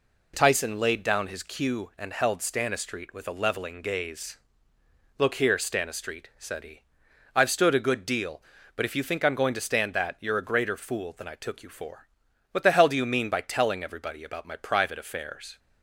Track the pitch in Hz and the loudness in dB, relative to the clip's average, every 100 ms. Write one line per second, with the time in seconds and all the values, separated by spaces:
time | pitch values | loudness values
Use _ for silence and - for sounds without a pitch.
0 | _ _ _ - 139 135 117 107 113 113 | _ _ _ 6 6 6 0 0 2 2
1 | 101 104 95 92 - - 135 120 95 - | 2 0 0 -8 -12 -4 -2 -2 -6 -10
2 | 98 - 120 98 - 120 117 98 - 87 | -10 0 0 0 -4 -2 -2 -4 -6 -10
3 | 87 98 95 90 107 98 87 87 92 95 | -12 -10 -10 -2 -2 0 -8 -6 -4 -4
4 | 85 78 - - _ _ _ _ _ _ | -4 -10 -12 -14 _ _ _ _ _ _
5 | _ - 139 - 131 95 - 101 85 - | _ 0 0 4 4 4 0 -2 -4 -8
6 | - 85 - _ - 85 78 78 _ _ | -10 -12 -16 _ -10 -10 -10 -20 _ _
7 | _ _ _ 127 131 - 175 135 123 123 | _ _ _ 2 2 6 4 4 2 0
8 | 92 123 92 76 - - - - 113 139 | 0 -2 -2 -8 -18 -20 -14 -6 -4 -4
9 | 131 - 151 135 131 113 - 117 104 95 | -4 0 2 2 0 0 0 0 0 0
10 | 87 - 110 107 92 117 113 98 - 117 | -2 -4 -2 -2 0 0 0 -6 -4 -6
11 | 87 - 85 78 - - 87 - 78 - | -6 -10 -14 -10 -10 -10 -16 -12 -12 -12
12 | _ _ _ _ _ 185 190 170 165 139 | _ _ _ _ _ 2 6 8 8 6
13 | 123 123 110 95 - - 120 92 85 82 | 2 0 0 -2 -2 2 2 2 -6 -8
14 | 80 78 78 82 87 80 - 101 95 78 | -10 -10 -12 -12 -10 -12 0 2 2 -2
15 | - 85 76 - - - _ _ | -8 -10 -10 -12 -16 -20 _ _